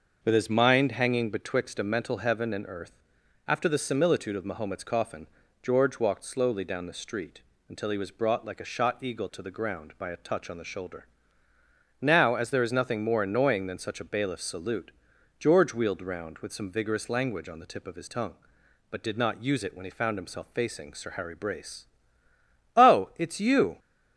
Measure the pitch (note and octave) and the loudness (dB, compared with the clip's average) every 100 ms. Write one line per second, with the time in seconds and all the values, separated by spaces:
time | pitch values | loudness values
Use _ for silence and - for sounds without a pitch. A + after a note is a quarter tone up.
0 | _ _ - A2 G2+ A2 A#2+ B2+ C#3 A2+ | _ _ 2 2 4 6 8 6 4 2
1 | B2 B2 A2+ G#2 - C3 - - G2+ A2+ | 2 2 0 -4 -2 -2 -2 -4 -2 -2
2 | A2+ A2 A#2 A2+ A#2 G2+ G2+ F2+ E2 _ | -2 -2 0 0 -2 -4 -8 -12 -12 _
3 | _ _ _ _ - D3+ F3+ D3 - C#3 | _ _ _ _ -4 0 2 0 0 2
4 | F3 C3+ A2 G2+ F#2+ F#2+ G#2 F#2 - A#2 | 4 2 0 -4 -6 -6 -6 -6 -2 -2
5 | A2+ D#2 D#2+ _ _ _ - B2+ C3+ - | -2 -6 -18 _ _ _ 2 4 4 2
6 | A2 F#2 - C3 B2+ G2+ F#2 F#2 F2 - | 0 0 -6 -2 0 0 -4 -6 -6 -12
7 | - A2 D#2+ - _ _ _ - G#2+ G#2 | -8 -8 -8 -14 _ _ _ -8 -4 -4
8 | F#2+ - A2+ A#2+ A2 G2 G#2 - A#2+ - | -6 -2 0 0 -4 -12 -10 0 0 0
9 | C3 A2 F#2+ - F#2+ F#2 A2 F2 D#2 - | -8 -6 -8 -8 -12 -6 -6 -6 -12 -10
10 | F#2 E2+ - G2 - E2+ E2 G2+ F2+ D#2+ | -8 -8 -6 -6 -6 -12 -10 -10 -10 -12
11 | - _ _ _ _ _ _ _ _ _ | -18 _ _ _ _ _ _ _ _ _
12 | C3+ E3+ B2+ A#2 A#2+ C3 A#2 B2+ B2 A2 | 4 6 6 2 0 0 2 0 0 -2
13 | G#2+ A2+ G2 A2 C#3 G#2 F#2+ F2+ - - | 0 0 2 2 2 2 -2 -8 -10 -10
14 | - G#2 G2+ E2+ - F2 F#2 G#2+ - _ | -6 -2 -2 -4 -8 -6 -4 -4 -6 _
15 | _ _ _ _ D3 F3+ E3 A#2 A2 F2+ | _ _ _ _ 4 6 4 2 0 0
16 | F#2 F2 E2 D#2+ G#2 - G2 G2+ G#2+ G#2+ | -6 -6 -8 -10 -12 -8 -4 -4 -2 -4
17 | - A#2+ C3 F#2+ D#2 D#2+ E2+ G2+ - F2 | -2 -2 -2 -4 -8 -12 -10 -12 -10 -14
18 | - B2 G#2 E2 _ _ _ _ _ G#2+ | -8 -6 -6 -8 _ _ _ _ _ -6
19 | A2+ G#2+ A#2 G2+ B2 C#3 G2 F2+ G2+ - | -4 0 0 0 -2 -2 -2 -8 -12 -4
20 | A#2 G2+ F2 - - - A#2 - D2 - | -2 -2 -6 -12 -6 -4 -4 -6 -14 -12
21 | - - F2 E2 G#2 E2 - - - _ | -10 -8 -8 -6 -6 -6 -10 -16 -20 _
22 | _ _ _ _ _ _ _ - B3+ B2 | _ _ _ _ _ _ _ 10 10 10
23 | F#2+ - E3 - G#3+ C4+ F#2+ D2+ _ _ | 2 -6 -6 0 2 4 2 -2 _ _
24 | _ | _